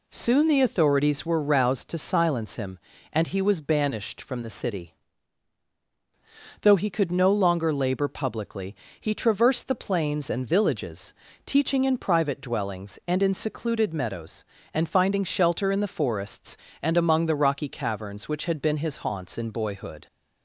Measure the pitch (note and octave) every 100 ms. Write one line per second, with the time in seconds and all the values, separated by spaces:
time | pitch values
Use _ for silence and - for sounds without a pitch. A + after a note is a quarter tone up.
0 | _ - - C4 D#4 C#4 C4 - D3+ C#3+
1 | D3 C#3+ E3 E3 D3 C#3+ B2 C3 - E3
2 | - F3 E3+ B2+ G#2+ - G2 F#2 _ -
3 | - D#3 D#3+ F#3+ F#3+ F3+ C#3+ D3+ C#3+ A2+
4 | - - - B2 A2+ - B2 G2+ E2+ _
5 | _ _ _ _ _ _ _ _ _ _
6 | _ _ _ - - - G#3 G3 G3 -
7 | F3 F3+ F#3+ G3+ F#3 E3+ D#3+ D3 C3 C3
8 | C#3+ - C3+ A2+ G2+ G2+ F#2+ - - -
9 | G#3+ G#3+ A#3 G3 A#3+ B3+ - B3+ - F3+
10 | D3+ D3 C#3 A#2 A#2 F#3 G3+ A#2+ F2+ D#2+
11 | - _ - - - C#4+ C4+ C4+ C4 B3+
12 | - E3+ D3 C#3 C3+ A#2 G2 F#2 G2+ -
13 | - F#3 G3 F#3+ A3 - A#3 A#3 G#3 D#3+
14 | A#2 F#2 D#2+ - _ - - D3+ E3 F#3+
15 | F#3+ G3 F#3+ - F3 E3+ G3 G3 G3+ -
16 | C3+ G#2+ G2+ - - - - - D#3 E3
17 | E3+ D#3+ E3 D3 C#3+ C#3 C#3+ - C3 G#2+
18 | G#2+ G#2 - D3+ - D#3 D#3 D3+ D#3 -
19 | C3+ G2 F2+ - A#2 A2+ G#2+ G2 F#2+ D2+
20 | - _ _ _